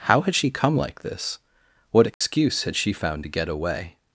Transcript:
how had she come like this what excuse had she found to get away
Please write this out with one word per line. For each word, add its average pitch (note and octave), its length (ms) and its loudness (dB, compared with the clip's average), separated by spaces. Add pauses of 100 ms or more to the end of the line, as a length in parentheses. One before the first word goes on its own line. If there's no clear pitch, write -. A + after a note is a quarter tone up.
how A#2 160 6
had F#3 140 -2
she - 160 0
come - 280 0
like C3 240 -4
this - 380 -8 (520)
what A#2 160 8
excuse - 600 0
had E2 100 -4
she - 180 0
found D2+ 300 -4
to D2+ 80 -8
get D#2+ 180 -2
away E2+ 480 -4 (180)